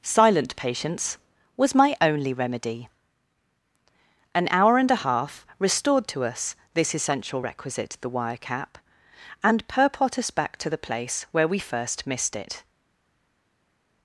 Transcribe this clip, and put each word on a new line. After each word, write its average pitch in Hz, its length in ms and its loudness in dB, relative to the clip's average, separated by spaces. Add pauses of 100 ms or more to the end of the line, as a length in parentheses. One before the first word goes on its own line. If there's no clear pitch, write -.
Silent 214 540 4
patience - 640 -6 (360)
was 262 200 0
my 277 260 6
only 147 320 2
remedy. 120 560 -4 (1400)
An 175 160 2
hour 208 280 6
and 254 160 4
a 220 100 0
half 127 420 -2 (140)
restored 254 480 2
to 135 160 -4
us - 320 -4 (180)
this 160 220 0
essential 139 480 -4
requisite 120 600 -8
the 127 80 -6
wire 120 260 -4
cap - 420 -8 (640)
and 226 260 4
purport 269 500 2
us 240 120 -4
back - 280 -4
to - 100 -6
the 156 100 -2
place - 540 -6
where 160 160 2
we 196 120 0
first - 480 -6
missed - 280 -4
it. - 300 -12 (1400)